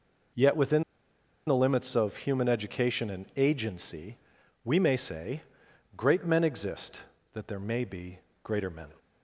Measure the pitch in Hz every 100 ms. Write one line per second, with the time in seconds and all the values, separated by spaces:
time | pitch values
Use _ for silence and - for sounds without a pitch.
0 | _ _ _ 120 135 156 135 147 - _
1 | _ _ _ _ - 131 131 131 - 120
2 | 107 - - 131 123 117 104 - 123 -
3 | 110 95 95 - 139 147 107 87 - 80
4 | 90 117 _ _ _ _ 113 165 170 131
5 | - 80 87 151 - _ _ _ _ -
6 | 120 175 175 165 165 113 101 80 - -
7 | - _ _ 110 - 98 101 120 117 92
8 | 90 87 _ _ - 107 95 80 76 -
9 | _ _